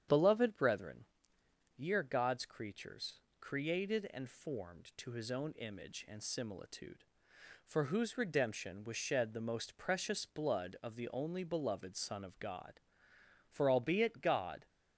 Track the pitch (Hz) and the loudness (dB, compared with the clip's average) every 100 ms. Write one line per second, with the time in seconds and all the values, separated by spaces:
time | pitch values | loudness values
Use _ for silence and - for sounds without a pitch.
0 | _ 147 185 214 240 - 131 101 87 60 | _ 8 8 6 2 4 2 2 -4 -12
1 | - _ _ _ _ _ _ - 151 208 | -18 _ _ _ _ _ _ -8 0 0
2 | 135 131 123 127 - - 107 - - - | 2 2 2 0 -4 -8 -8 -8 -12 -10
3 | - - _ _ - 139 151 175 196 220 | -12 -12 _ _ -4 -2 0 0 0 -2
4 | 196 - 131 - - 123 87 87 - - | -2 -8 -8 -8 -4 -4 -6 -12 -16 -12
5 | - 120 110 127 151 - 113 95 71 - | -8 -6 -2 -2 -2 -6 -8 -8 -10 -10
6 | - 107 - - 113 92 - - - - | -10 -8 -6 -4 -4 -6 -10 -12 -12 -14
7 | _ _ _ - - - _ 156 135 202 | _ _ _ -20 -20 -20 _ -2 2 0
8 | 226 - 214 147 120 - 98 95 107 113 | 0 -2 2 4 2 0 -8 -8 -6 -4
9 | - 139 113 113 113 117 - - - 185 | 2 2 2 0 -2 -2 -4 -6 -2 0
10 | - 202 - - 151 101 92 - 117 113 | 0 -4 -4 -2 2 2 0 -8 -8 -6
11 | 120 123 156 180 175 165 131 95 92 - | -4 -2 -2 -4 -2 0 0 0 -4 -8
12 | - 104 95 - 104 90 - - _ _ | -6 -6 -6 -6 -6 -6 -10 -18 _ _
13 | - - - - _ - 139 127 117 185 | -20 -20 -20 -20 _ 2 6 6 4 4
14 | 226 135 170 127 90 71 - _ _ | 2 2 2 2 0 -8 -14 _ _